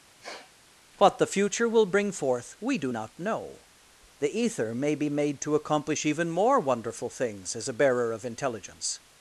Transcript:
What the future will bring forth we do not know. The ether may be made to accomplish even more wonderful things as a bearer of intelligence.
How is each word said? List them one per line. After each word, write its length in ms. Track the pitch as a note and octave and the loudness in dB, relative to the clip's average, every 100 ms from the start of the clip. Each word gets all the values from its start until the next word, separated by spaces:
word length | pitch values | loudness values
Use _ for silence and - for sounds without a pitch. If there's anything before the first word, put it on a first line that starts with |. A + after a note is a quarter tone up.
| _ - - - - - _ - - - | _ -20 -16 -16 -18 -20 _ -20 -20 4
What 200 | G3 - | 4 6
the 80 | D3+ | 0
future 420 | F#3+ G3+ - A#3 | 2 0 2 2
will 180 | A3+ G#3 | 4 4
bring 260 | G3 G#3 | 2 0
forth 440 | F3+ C3+ B2 - - | -2 -2 -2 -4 -8
we 180 | A#3 B3 | -4 -2
do 140 | C3 | -2
not 280 | A2+ A2 - | -4 -8 -8
know. 440 | F#3 E3+ D#2+ - - - - - - - | -4 -4 -6 -16 -20 -20 -20 -20 -20 -4
The 180 | D3 G3+ | -2 0
ether 360 | A#3+ - A2 | 0 0 -4
may 200 | A#2 C#3+ | 0 -2
be 160 | D3 D3 | 0 -2
made 300 | D3 D3 C3+ | 0 -2 -2
to 140 | D3+ D3 | 0 0
accomplish 500 | - D3+ D3 D3 D3+ | 2 -2 0 0 0
even 240 | D3+ E3+ | 0 -2
more 300 | E3 A3 C4+ | 2 4 4
wonderful 500 | C#3 A#2+ A2 - A#2+ | 2 0 -2 -6 -8
things 460 | - B2 G2+ F#2 A#2 | -4 -4 -4 -10 -8
as 120 | A2 | -8
a 60 | |
bearer 380 | A2+ C#3 B2 A#2 | 2 4 4 0
of 120 | A2+ | -2
intelligence. 760 | B2 A2+ C#3 A2 - E2+ - - - - | -8 -4 -4 -4 -12 -8 -8 -8 -14 -20